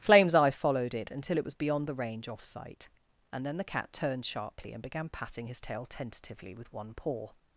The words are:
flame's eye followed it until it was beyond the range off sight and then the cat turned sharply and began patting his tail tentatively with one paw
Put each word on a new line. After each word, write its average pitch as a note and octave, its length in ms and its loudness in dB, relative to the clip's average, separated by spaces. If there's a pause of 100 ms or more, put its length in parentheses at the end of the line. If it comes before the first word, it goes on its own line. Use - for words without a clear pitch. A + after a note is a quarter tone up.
flame's G3 320 10
eye D3+ 160 8
followed C3 460 2
it A2 160 -6
until C#3+ 260 -2
it D3 80 0
was - 80 -6
beyond D3 320 0
the C#3+ 80 -4
range A2+ 340 -6
off A2+ 160 -10
sight - 460 -8 (420)
and B2+ 140 -6
then C#3+ 120 -4
the G3 60 -4
cat - 300 -4
turned C3 320 -2
sharply - 480 -8
and A2+ 80 -10
began D#3+ 280 -8
patting - 360 -8
his A#2+ 160 -8
tail A#2+ 260 -6
tentatively - 720 -8
with A#2 160 -14
one A2 220 -12
paw A2+ 380 -6 (260)